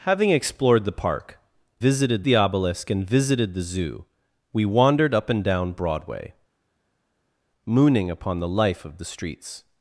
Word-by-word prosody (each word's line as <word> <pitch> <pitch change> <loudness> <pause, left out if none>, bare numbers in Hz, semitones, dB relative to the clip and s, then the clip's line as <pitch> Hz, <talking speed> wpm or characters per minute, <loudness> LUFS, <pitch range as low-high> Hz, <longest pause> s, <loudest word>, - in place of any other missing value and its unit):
Having 195 +2 +3
explored 125 - +3
the 105 - -6
park, - - -5 0.4
visited 130 -4 +1
the 125 +2 +4
obelisk 95 -2 0
and 95 -1 -3
visited 130 -7 +1
the 90 - -3
zoo, 90 -2 -7 0.5
we 110 - 0
wandered 130 +6 +4
up 105 +2 -1
and 110 -5 0
down 90 -2 -1
Broadway, 85 -3 -7 1.3
mooning 120 -5 +4
upon 85 +1 -6
the 85 - -4
life 95 -2 -1
of 75 - -17
the - - -13
streets. - - -11
105 Hz, 145 wpm, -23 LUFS, 90-130 Hz, 1.3 s, the